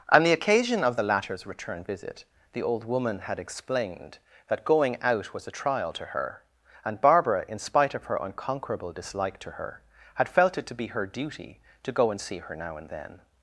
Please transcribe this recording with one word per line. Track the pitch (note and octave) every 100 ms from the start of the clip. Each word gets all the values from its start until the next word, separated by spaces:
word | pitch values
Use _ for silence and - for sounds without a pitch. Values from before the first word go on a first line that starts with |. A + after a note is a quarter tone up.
| -
On | D3+
the | E3
occasion | E3 - G#3+ A#3+ A3+
of | B2+
the | A2+
latter's | G#2 G2+ - F#2+
return | G2+ F2+ - F2
visit | G#2+ F#2+ - - - _ _
the | A#2+
old | F#2+ A2+
woman | A2 B2+ B2 G2
had | G#2 F#2
explained | F2+ - - B2+ G#2 E2+ D2+ - _ - _
that | A2
going | - D#3 C3+ B2
out | B2 A2+ F#2
was | G2 -
a |
trial | - C#3+ C3 E2+
to | - D#2+
her, | - C2+ - _ _ _ -
and | - A2
Barbara, | C#3+ E3+ B2 F#2 D#2+
in | G#2+
spite | - C#3+ C#3+
of | A#2+
her | - G#2
unconquerable | F#2+ - - C3+ - G2+ F2+
dislike | E2+ - G2 F#2+ -
to | -
her, | - - - _ _ - -
had | C3
felt | - F3+ E3+
it | -
to |
be | A#2+ G#2+
her | A2+ G2
duty | B2 D3+ - - - _ _
to | -
go | B2 A#2
and | G2+
see | - F2+
her | -
now | D#2 E2 D#2
and | D#2
then. | D#2 - F2+ _ _